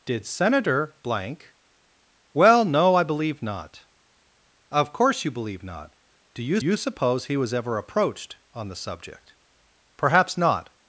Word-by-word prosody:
"Did 115 -5 -5
Senator 155 - 0
Blank?" 115 -6 -7 0.8
"Well, 230 0 +7
no 175 +2 +4
I 180 - +5
believe 155 -2 -4
not." 100 -8 -10 0.9
"Of 145 0 0
course 255 -3 +1
you 155 - -2
believe 110 -7 -9
not. 80 -5 -15 0.4
Do 120 - -10
you 175 - 0
you 210 -1 0
suppose 130 - -2
he 140 +1 -3
was 125 -3 -2
ever 120 -2 -3
approached, 105 - -4 0.2
on 110 -4 -10
the 95 - -13
subject?" - - -13 0.6
"Perhaps - - +3
not." - - +1
130 Hz, 145 wpm, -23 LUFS, 110-170 Hz, 0.9 s, Well